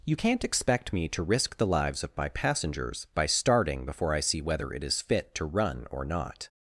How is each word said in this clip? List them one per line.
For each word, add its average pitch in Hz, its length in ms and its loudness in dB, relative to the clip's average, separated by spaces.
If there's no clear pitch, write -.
"You 156 140 0
can't 233 300 0
expect - 500 0
me 82 160 2
to - 140 -2
risk 104 340 0
the 110 100 2
lives 73 360 2
of - 120 -10
my 73 140 -2
passengers 76 840 -2
by 80 100 4
starting 76 600 2
before 76 300 -2
I 76 60 2
see 76 220 -2
whether 73 300 -2
it 71 120 -6
is 67 180 -2
fit - 340 -2
to - 80 -2
run 76 460 -2
or 67 140 -4
not." 71 460 -4